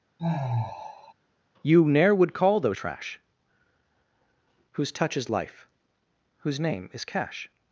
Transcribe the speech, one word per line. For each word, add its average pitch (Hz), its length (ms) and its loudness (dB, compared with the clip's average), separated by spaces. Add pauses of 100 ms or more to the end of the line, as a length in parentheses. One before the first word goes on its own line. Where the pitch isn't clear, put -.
(1600)
You 160 240 6
ne'er 160 280 6
would 180 200 2
call 196 260 2
those 113 160 0
trash. - 480 -10 (1500)
Whose 143 180 -2
touch - 260 -2
is 113 140 -6
life, 92 360 -4 (760)
whose 143 200 -6
name 123 320 -4
is - 140 -12
Cash." - 440 -8 (220)